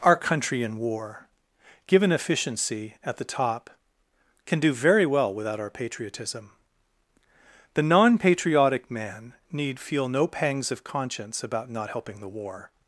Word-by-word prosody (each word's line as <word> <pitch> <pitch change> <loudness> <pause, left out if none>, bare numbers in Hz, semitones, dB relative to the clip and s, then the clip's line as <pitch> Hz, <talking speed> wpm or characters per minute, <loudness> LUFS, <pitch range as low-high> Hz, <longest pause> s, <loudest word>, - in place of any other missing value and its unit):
Our 175 -1 +9
country 140 -7 -1
in 110 -1 -6
war, 110 -3 -6 0.6
given 190 0 +6
efficiency 110 -8 -1
at - - -6
the - - -7
top, - - -3 0.8
can 170 - 0
do 155 0 +4
very 170 - +5
well 140 - +1
without 105 0 -5
our 105 -1 -7
patriotism. 115 -2 -8 1.2
The 150 - +2
non 210 +9 +7
patriotic 150 -9 +3
man 110 +1 -9 0.2
need 145 -4 -4
feel 135 -4 -3
no 140 +5 +2
pangs 140 -7 -2
of - - -7
conscience 125 -6 -6
about 115 +2 -6
not 110 -2 -7
helping 110 -3 -9
the 100 - -13
war. 100 -2 -12
125 Hz, 145 wpm, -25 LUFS, 110-155 Hz, 1.2 s, Our